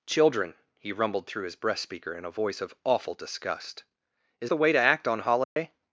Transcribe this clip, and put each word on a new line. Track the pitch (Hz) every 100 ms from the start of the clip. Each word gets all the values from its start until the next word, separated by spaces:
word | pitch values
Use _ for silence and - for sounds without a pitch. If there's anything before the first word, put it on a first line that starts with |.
| -
"Children," | 156 156 123 87 - _ _
he | 104
rumbled | 101 110 98 87
through | 110
his | 90
breast | - 110 101
speaker | - 87 -
in | 85
a | 87
voice | 95 104 95
of | 95 -
awful | 131 117 -
disgust, | 87 78 - - 80 - - _ _ _ _ _ _
"is | 120
the | 160
way | 156
to | 147
act | 123 156 -
on | 110
Holiday?" | 104 120 131 151 165 _ _